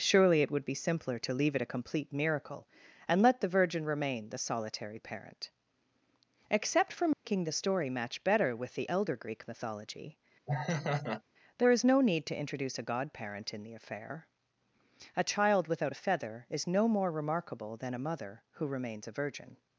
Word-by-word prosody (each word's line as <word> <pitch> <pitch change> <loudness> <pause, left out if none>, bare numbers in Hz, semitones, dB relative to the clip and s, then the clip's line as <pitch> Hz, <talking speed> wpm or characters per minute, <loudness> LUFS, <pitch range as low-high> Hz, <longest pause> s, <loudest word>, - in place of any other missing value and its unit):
Surely 185 -5 +8
it 145 - +3
would 145 -2 -2
be 135 - -2
simpler 140 -4 -2
to 130 - -3
leave 145 +3 +2
it 135 - +2
a 120 - -5
complete 145 +4 -4
miracle, 150 +1 -2 0.4
and 170 +4 +5
let 250 +2 +7
the 200 - +1
Virgin 180 -3 +3
remain 140 -7 -2
the 130 - -8
solitary 110 -3 -4
parent. - - -11 1.0
Except 330 - +3
for 350 - 0
making 235 - 0
the 160 - -3
story 180 0 +1
match 125 -1 -4
better 195 - +4
with 125 +2 -8
the - - -4
elder 185 -5 0
Greek 110 0 -10
mythology, 115 +6 -9 1.4
there 245 0 +7
is 245 -1 +6
no 260 +2 +8
need 170 - +3
to - - -4
introduce 140 -3 -4
a 125 - -8
godparent 115 -5 -5
in 105 -1 -9
the 115 +1 -14
affair; 110 - -11 0.9
a 180 - +4
child 205 -4 +4
without 155 -4 -1
a 140 - -11
feather 120 - -2
is 155 -2 -2
no 200 +5 +4
more 195 -5 +2
remarkable 150 -8 -4
than 125 +2 -6
a 125 +4 -5
mother 115 -10 -6
who 160 - -4
remains 125 -6 -6
a 115 - -10
virgin. 140 +4 -6
150 Hz, 175 wpm, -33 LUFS, 120-185 Hz, 1.4 s, Surely